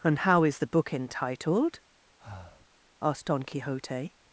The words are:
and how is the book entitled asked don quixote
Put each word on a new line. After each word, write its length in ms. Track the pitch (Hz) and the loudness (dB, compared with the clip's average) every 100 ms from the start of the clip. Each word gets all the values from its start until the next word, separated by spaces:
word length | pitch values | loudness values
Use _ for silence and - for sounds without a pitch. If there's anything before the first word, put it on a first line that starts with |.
and 160 | 165 147 | 4 2
how 240 | 190 180 | 4 6
is 180 | 160 - | 6 2
the 80 | - | 0
book 260 | 165 - | 0 0
entitled 880 | 143 127 - 127 127 156 190 320 - _ _ _ _ 110 98 87 - _ _ _ _ | -4 -6 -6 -6 -4 0 2 0 -4 _ _ _ _ -16 -14 -16 -20 _ _ _ _
asked 240 | 151 139 - | -2 -2 -2
don 180 | 143 | -2
quixote 720 | 131 147 143 135 - 127 135 _ _ | -2 -8 -6 -8 -6 -8 -8 _ _